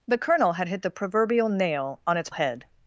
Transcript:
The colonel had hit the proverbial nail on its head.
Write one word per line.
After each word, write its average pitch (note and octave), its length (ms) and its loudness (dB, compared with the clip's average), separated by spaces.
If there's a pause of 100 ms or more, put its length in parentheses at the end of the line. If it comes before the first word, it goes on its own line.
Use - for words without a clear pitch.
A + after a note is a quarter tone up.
The A#3+ 100 2
colonel C4 360 2
had F3+ 140 -2
hit F#3+ 140 -4
the F#3+ 80 -2
proverbial A3 600 0
nail D3+ 560 -2
on E3+ 120 2
its E3 140 -4
head. C3 340 -4 (200)